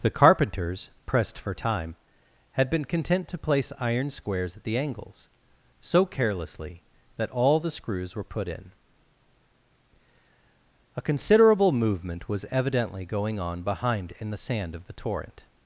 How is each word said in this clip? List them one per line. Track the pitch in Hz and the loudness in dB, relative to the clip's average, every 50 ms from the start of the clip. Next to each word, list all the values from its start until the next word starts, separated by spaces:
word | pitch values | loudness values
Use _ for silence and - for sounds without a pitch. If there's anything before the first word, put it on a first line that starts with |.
The | - 110 | 0 0
carpenters, | - - 139 156 185 - 156 107 - 92 87 85 92 95 - - - _ _ | 4 8 8 8 8 6 2 -2 0 -4 -4 -4 -4 -6 -10 -14 -16 _ _
pressed | - - 123 113 - - | 0 0 0 0 0 -4
for | - - 101 95 | -8 -6 -6 -6
time, | - - 117 110 92 80 82 - _ _ _ _ _ _ _ _ _ _ _ _ | -2 -2 -2 -2 -2 -4 -6 -10 _ _ _ _ _ _ _ _ _ _ _ _
had | - 135 127 | 0 0 2
been | 156 160 147 | 0 -2 -2
content | - - 170 147 - 180 190 175 - | -2 -2 -2 0 0 0 0 0 -6
to | - | -10
place | 160 - 156 147 139 135 - - - | -6 0 2 2 2 0 -2 -6 -4
iron | 127 117 117 123 135 143 | -2 0 0 0 -2 -4
squares | 139 - - 107 98 92 92 87 - | -6 -6 -4 -4 -2 -2 -2 -4 -6
at | 104 _ | -8 _
the | 107 110 | -4 -2
angles, | 123 147 147 120 - - - - - - _ _ _ _ _ _ _ _ _ _ _ | -2 -2 -4 -6 -8 -10 -14 -18 -20 -20 _ _ _ _ _ _ _ _ _ _ _
so | - - - 175 190 | -6 4 4 4 4
carelessly | - - 139 127 107 101 90 80 - - - 80 78 85 82 _ _ _ _ _ _ _ | 4 0 0 0 0 0 -2 -4 -8 -8 -10 -10 -12 -12 -14 _ _ _ _ _ _ _
that | - 113 - | -6 -4 -4
all | - 123 123 135 151 160 | 0 2 4 4 4 2
the | 156 170 | 0 -4
screws | - - - - 101 90 92 92 - | -6 -6 -6 -4 -4 -4 -4 -6 -6
were | 107 98 | -8 -8
put | _ - 113 98 | _ -6 -6 -4
in. | 90 80 - 92 92 _ _ _ _ _ _ _ _ _ _ _ _ _ _ _ _ _ _ _ _ _ _ _ _ _ _ _ _ _ _ _ _ _ _ _ _ _ _ _ _ _ _ _ _ _ | -4 -6 -8 -10 -16 _ _ _ _ _ _ _ _ _ _ _ _ _ _ _ _ _ _ _ _ _ _ _ _ _ _ _ _ _ _ _ _ _ _ _ _ _ _ _ _ _ _ _ _ _
A | - | -6
considerable | - - 147 143 - - 208 220 226 220 220 190 196 185 | -2 -2 -2 -2 4 6 8 8 10 8 8 6 4 4
movement | 143 120 113 110 101 85 87 90 85 87 - | 4 4 2 2 2 0 -2 -6 -8 -8 -4
was | - 104 98 104 - | -4 -4 -4 -4 -2
evidently | 131 131 127 135 127 123 117 95 95 95 92 | -2 0 0 2 0 0 -2 -2 -6 -10 -8
going | 87 113 104 104 107 110 104 | -4 -4 -2 -2 -2 -4 -4
on | 90 85 85 87 | -4 -4 -6 -4
behind | 87 101 98 - 120 123 117 104 92 87 - - | -4 -4 -4 -2 0 -2 -2 -2 -4 -8 -10 -8
in | 110 107 | -8 -6
the | 107 | -6
sand | 95 - - 127 107 95 82 80 | -6 -4 -4 -4 -4 -4 -6 -8
of | 85 - | -10 -12
the | - - | -14 -16
Torrent. | - - 117 101 80 - - - - - _ _ _ _ | -8 -6 -4 -4 -4 -6 -8 -16 -20 -20 _ _ _ _